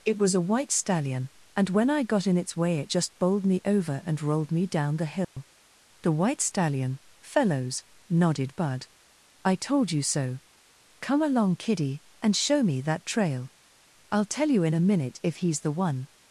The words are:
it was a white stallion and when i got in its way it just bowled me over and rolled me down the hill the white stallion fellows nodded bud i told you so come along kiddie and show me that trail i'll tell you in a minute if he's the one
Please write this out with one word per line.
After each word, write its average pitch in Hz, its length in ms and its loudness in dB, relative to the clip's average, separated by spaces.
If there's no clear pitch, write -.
it 220 140 0
was 196 160 2
a 185 80 2
white 220 300 0
stallion 135 580 -2
and 196 140 2
when 214 220 2
i 302 100 0
got 208 240 0
in 190 100 2
its 175 220 -2
way 170 220 0
it 139 100 -8
just - 320 -4
bowled 190 260 0
me 185 200 2
over 180 400 0
and 156 180 -4
rolled 151 260 -2
me 165 160 0
down 151 300 -2
the 160 140 -4
hill 170 360 -6
the 170 100 4
white 196 260 0
stallion 135 640 -2
fellows 139 600 0
nodded 160 460 2
bud 135 320 -4
i 190 140 2
told 262 340 0
you 151 100 0
so 131 380 -2
come 285 200 0
along 240 360 2
kiddie 151 440 -2
and 208 160 2
show 285 260 2
me 135 200 2
that 156 240 -2
trail 135 480 -2
i'll 208 140 2
tell 302 240 -2
you 196 140 4
in 160 100 2
a 165 120 2
minute 160 360 0
if 170 140 -2
he's 170 240 0
the 156 100 -2
one 147 380 -2